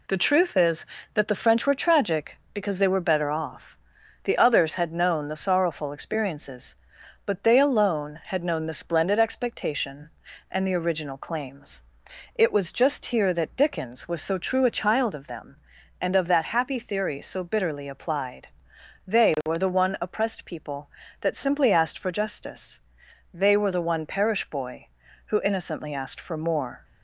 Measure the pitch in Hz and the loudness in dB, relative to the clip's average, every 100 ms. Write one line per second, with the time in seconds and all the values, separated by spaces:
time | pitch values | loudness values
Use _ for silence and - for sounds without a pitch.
0 | - 185 - 294 359 196 170 160 - - | -4 0 4 4 4 4 4 2 -4 -12
1 | - - 208 208 226 226 - 269 - 330 | -6 -4 -2 0 2 2 2 0 4 2
2 | 220 156 - - _ 208 202 185 196 190 | 2 -2 -4 -20 _ -8 -4 2 2 2
3 | 175 156 147 156 135 95 - - _ _ | 2 2 2 -2 -4 -10 -20 -20 _ _
4 | - _ - - 240 226 160 - 170 165 | -20 _ -2 4 6 6 4 0 -2 0
5 | 180 160 147 156 - 185 180 - 143 143 | 0 0 -2 -4 0 2 0 -2 -8 -8
6 | - 220 208 151 - 127 - - _ - | -6 -2 -2 -4 -8 -8 -10 -10 _ -20
7 | - - - 196 226 247 285 233 202 156 | -20 -10 -6 0 4 6 4 4 2 0
8 | 147 151 - 185 175 165 156 151 - 165 | -4 -12 -6 -4 -2 -2 -2 -4 0 2
9 | 170 214 226 - 240 - 165 147 143 139 | 2 2 2 0 -6 -4 -6 -4 -8 -10
10 | 151 _ - - _ 190 190 180 165 156 | -18 _ -20 -20 _ -2 0 0 0 -2
11 | 147 135 - 160 135 139 - - - _ | -4 -8 -6 -6 -6 -10 -8 -8 -10 _
12 | - - - - 226 208 175 - 269 - | -20 -20 -14 2 2 4 0 2 2 2
13 | - 240 196 170 160 - 294 - 123 123 | 0 0 2 0 -2 2 0 2 -6 -8
14 | - 170 - 190 - 262 254 - 202 240 | -4 -4 -2 -2 0 2 2 2 2 2
15 | 240 151 139 117 - 139 _ - - _ | 0 -4 -10 -12 -12 -20 _ -20 -20 _
16 | 180 185 175 170 160 233 254 262 - 196 | 2 2 4 2 2 -2 -2 -6 -4 -4
17 | 185 139 - 190 175 214 180 143 139 139 | -2 -4 -4 -6 -2 0 0 -4 -8 -8
18 | - 151 127 131 - - _ - - - | -4 -2 -2 -10 -20 -20 _ -20 -20 -20
19 | - 220 214 151 156 165 190 180 185 190 | 0 4 4 2 0 0 0 2 0 -2
20 | 185 - 220 - - 165 - 143 143 - | -6 -2 -2 -2 -6 -12 -8 -10 -10 -20
21 | - _ 196 - 277 285 262 175 160 - | -20 _ -2 0 0 2 4 4 2 0
22 | 185 180 214 - 117 120 - - _ _ | -4 -2 -2 -4 -6 -6 -6 -8 _ _
23 | - - _ 170 202 208 208 180 170 165 | -20 -20 _ 0 2 4 2 0 -2 -2
24 | 156 190 214 208 - 143 127 127 - _ | -4 -2 0 -2 -4 -6 -6 -10 -18 _
25 | - - _ 214 208 190 - 156 151 143 | -20 -20 _ -2 0 -2 -2 -4 -6 -6
26 | 135 - - 156 165 160 127 - - _ | -6 -8 -6 -4 -2 -2 -4 -10 -20 _